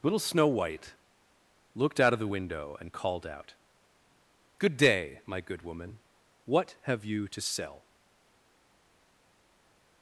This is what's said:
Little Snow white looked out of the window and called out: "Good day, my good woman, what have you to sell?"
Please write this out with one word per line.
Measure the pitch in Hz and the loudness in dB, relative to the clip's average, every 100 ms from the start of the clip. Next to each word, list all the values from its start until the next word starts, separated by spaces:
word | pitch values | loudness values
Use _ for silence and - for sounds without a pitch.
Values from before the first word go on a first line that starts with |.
Little | 139 214 | 0 0
Snow | - 170 151 | 0 4 4
white | 117 85 80 - - _ _ _ _ _ _ _ | 4 -2 -6 -14 -20 _ _ _ _ _ _ _
looked | 107 147 - | -2 0 4
out | 123 | 4
of | 117 | 4
the | 107 | -2
window | 98 90 80 73 73 | -4 -4 -8 -8 -12
and | 85 | -14
called | - 98 90 82 | -4 -4 -4 -8
out: | 73 - - _ _ _ _ _ _ _ _ _ _ | -12 -16 -20 _ _ _ _ _ _ _ _ _ _
"Good | 196 131 | 0 6
day, | 143 98 76 64 | 6 6 0 -10
my | - 95 | -8 -8
good | - 87 | -6 -10
woman, | 85 82 87 107 _ _ _ _ - | -8 -10 -12 -16 _ _ _ _ 0
what | 151 - - | 0 0 -10
have | - 117 | -4 -4
you | 107 107 101 | -2 -4 -4
to | - | -6
sell?" | - - 78 71 _ _ _ _ _ _ _ _ _ _ _ _ _ _ _ _ _ _ _ _ _ _ | -6 -6 -8 -12 _ _ _ _ _ _ _ _ _ _ _ _ _ _ _ _ _ _ _ _ _ _